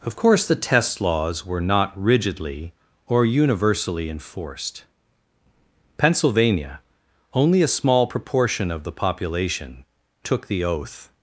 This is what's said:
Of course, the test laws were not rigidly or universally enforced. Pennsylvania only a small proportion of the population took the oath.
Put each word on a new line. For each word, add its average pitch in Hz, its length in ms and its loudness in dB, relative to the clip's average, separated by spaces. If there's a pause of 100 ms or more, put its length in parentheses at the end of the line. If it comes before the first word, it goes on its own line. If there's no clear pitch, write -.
Of 117 120 -6
course, 214 320 4
the 165 80 2
test - 440 0
laws 82 460 -2
were 90 160 -4
not 98 340 2
rigidly 92 760 -2 (340)
or 120 160 2
universally 104 840 0
enforced. 78 760 -10 (1120)
Pennsylvania 113 840 2 (540)
only 165 280 4
a 160 60 4
small 127 400 2
proportion 117 680 -2
of 80 140 -6
the 85 60 -6
population 85 960 -4 (380)
took - 240 -4
the 92 160 -2
oath. 85 480 -6 (120)